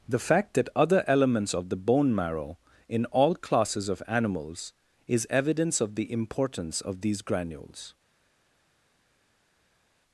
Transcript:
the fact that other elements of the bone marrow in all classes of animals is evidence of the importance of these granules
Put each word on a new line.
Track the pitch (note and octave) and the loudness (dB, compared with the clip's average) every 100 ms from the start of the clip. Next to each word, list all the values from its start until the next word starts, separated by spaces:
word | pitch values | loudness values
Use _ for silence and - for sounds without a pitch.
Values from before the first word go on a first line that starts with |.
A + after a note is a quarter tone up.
| - | -2
the | A#2+ | -4
fact | - E3+ - | 2 2 4
that | C3 A#2 | 0 0
other | - D#3 F#3+ - | 2 4 4 4
elements | C#3 C3 A#2 G2+ | 4 4 2 0
of | F2 F2+ | -4 -4
the | |
bone | F#2+ G2 C3+ C#3+ | -2 2 4 4
marrow | G#2 E2+ D#2+ D2 F2 _ _ - | 2 -2 -4 -6 -12 _ _ -6
in | A2+ | -4
all | A#2 B2+ C#3+ | 0 4 4
classes | F3+ - C3 G#2+ G#2+ G2+ | 2 0 2 2 -2 -4
of | F2+ | -6
animals | - A#2 A2+ F2 D2+ F2 - _ _ _ - | -2 0 0 -2 -6 -12 -16 _ _ _ -2
is | B2 A2+ | -2 2
evidence | C3 C#3 D#3 E3 - | 0 2 0 0 0
of | G#2+ | -2
the | G#2+ A2 | -2 -4
importance | A#2 A2+ - C3+ - E2 - | -4 -4 -2 -4 -4 -6 -6
of | - F#2 | -6 -4
these | G#2 G2+ | -4 -4
granules | - G2 F2 D2+ - - - _ _ _ _ _ _ _ _ _ _ _ _ _ _ _ _ _ _ _ _ _ _ | -2 -4 -4 -10 -16 -18 -20 _ _ _ _ _ _ _ _ _ _ _ _ _ _ _ _ _ _ _ _ _ _